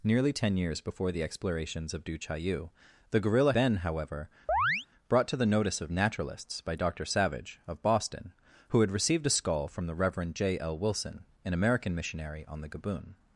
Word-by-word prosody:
Nearly 125 +6 +4
ten 105 -8 +1
years 85 -4 -1
before 95 -1 -3
the 85 -2 -3
explorations 80 -1 -4
of 85 -3 -7
Du 80 -1 -6
Chaillu 80 +2 -4 0.4
the 110 - +5
gorilla 120 +7 +5
been, 120 -2 +4
however, 80 -4 -5 0.8
brought 125 +1 +5
to 150 - -1
the 120 -4 +3
notice 105 -3 +3
of - - -9
naturalists 100 +5 -1
by - - -4
Doctor - - -2
Savage, - - 0
of - - -10
Boston, - - +1 0.4
who 115 - +5
had 105 -3 +5
received 150 +10 +3
a - - +3
skull - - +2
from 90 - -6
the 80 -1 -5
Reverend 90 -2 -1
J 95 -3 0
L 80 -1 -4
Wilson, 105 +2 -2 0.2
an 95 - -3
American 110 +1 +2
missionary 80 -2 -6
on 75 0 -10
the 75 - -10
Gaboon. - - -7
95 Hz, 185 wpm, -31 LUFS, 80-110 Hz, 0.8 s, the